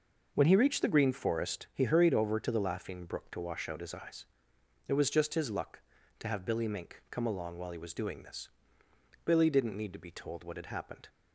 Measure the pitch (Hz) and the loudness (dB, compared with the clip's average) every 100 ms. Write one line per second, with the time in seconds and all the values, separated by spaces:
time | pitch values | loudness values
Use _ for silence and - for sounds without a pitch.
0 | _ _ _ - 147 190 277 - 233 156 | _ _ _ 4 6 8 6 2 2 4
1 | 135 127 92 82 87 - - - 120 160 | 4 2 0 0 -2 -6 -10 -2 4 6
2 | 175 123 107 110 - 113 98 90 - 90 | 6 4 2 0 0 0 0 -4 -8 -10
3 | 87 90 - - 87 85 - 80 87 87 | -6 -8 -6 -8 -6 -6 -6 -8 -8 -10
4 | - - - _ _ _ _ _ - 139 | -12 -16 -20 _ _ _ _ _ -2 0
5 | 143 156 147 165 139 98 82 - _ _ | 2 2 0 -2 -2 -4 -6 -12 _ _
6 | _ _ 113 104 95 113 113 104 85 - | _ _ -6 -4 -2 -2 -2 -4 -8 -18
7 | _ - 117 95 85 87 90 87 85 - | _ -4 -2 -2 -6 -6 -8 -8 -8 -6
8 | 107 - - - - _ _ _ _ _ | -6 -6 -12 -16 -16 _ _ _ _ _
9 | _ _ - 165 160 139 117 101 104 85 | _ _ 2 4 6 4 2 -4 -8 -8
10 | 85 - - 82 85 85 - 98 - - | -14 -12 -10 -8 -8 -10 -8 -8 -8 -16
11 | - _ _ | -18 _ _